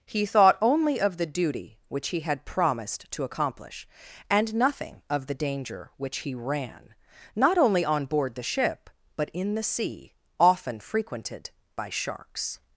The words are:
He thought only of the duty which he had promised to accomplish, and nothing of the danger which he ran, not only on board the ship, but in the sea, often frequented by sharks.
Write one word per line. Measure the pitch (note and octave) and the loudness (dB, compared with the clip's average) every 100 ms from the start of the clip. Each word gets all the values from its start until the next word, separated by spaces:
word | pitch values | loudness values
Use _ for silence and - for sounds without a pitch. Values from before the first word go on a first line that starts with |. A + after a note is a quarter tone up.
He | - G#3 | -6 -4
thought | G#3 G#3+ F#3+ - | 2 8 8 8
only | A3+ D#4 D#4 C#4 | 4 4 2 2
of | G3+ F3 | 0 0
the | E3 | -4
duty | D#3+ E3 A#2+ F2 - _ | 0 0 0 -8 -18 _
which | C#3 - | -6 -4
he | E3 | -4
had | D3 C#3+ | -2 -4
promised | - - E3 A#2 G#2 - - | -4 0 2 0 -6 -12 -10
to | - | -6
accomplish, | C3+ - C#3+ - - - - - - - - | -6 -2 -4 -4 -14 -16 -18 -20 -20 -20 0
and | G#3 A3 | 0 2
nothing | A3 C4 - - - _ | 2 0 0 -12 -12 _
of | C#3+ C3 | -4 -4
the | |
danger | C#3 C#3+ C#3 C3 G2 - - | -4 -2 -4 -6 -10 -12 -8
which | C3+ - | -8 -6
he | C#3+ | -6
ran, | B2+ A#2+ D3 B2+ C#2+ - - _ - - | -6 -4 -4 -4 -12 -20 -20 _ -20 -10
not | G#3 C#4 F#4 | 0 2 4
only | B3 F#3+ | 4 4
on | D3+ D3+ C3+ | 2 0 0
board | D3+ C3+ | 0 0
the | B2 | -4
ship, | A#2 - G#3+ - - _ _ - | -4 0 0 -2 -14 _ _ -4
but | G3+ | -4
in | - G3 | -2 -4
the | G#3 | -2
sea, | G#3+ - F#3+ G2 - _ _ - | -4 -4 -4 -6 -16 _ _ 4
often | F3 F3+ - A2+ | 6 6 -4 -8
frequented | - A3 G#3+ A#2 - F#2+ - _ _ - | -4 -4 -2 -8 -8 -12 -14 _ _ -10
by | G#2 | -6
sharks. | - - - - - - - _ | -6 -6 -8 -12 -8 -8 -10 _